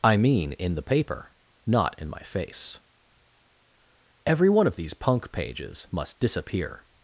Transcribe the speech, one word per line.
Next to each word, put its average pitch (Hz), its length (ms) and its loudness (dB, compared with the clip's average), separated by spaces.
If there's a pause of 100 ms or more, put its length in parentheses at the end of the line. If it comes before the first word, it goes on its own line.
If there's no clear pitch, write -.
I 110 140 6
mean 101 360 2
in 90 220 -2
the 76 60 -4
paper, - 500 -4 (340)
not 110 360 0
in 76 80 -8
my - 120 -12
face. - 580 -8 (1500)
Every 160 220 4
one 208 180 6
of 98 100 0
these 80 180 -8
punk - 380 0
pages - 580 -8
must - 300 -6
disappear. 90 640 -2 (200)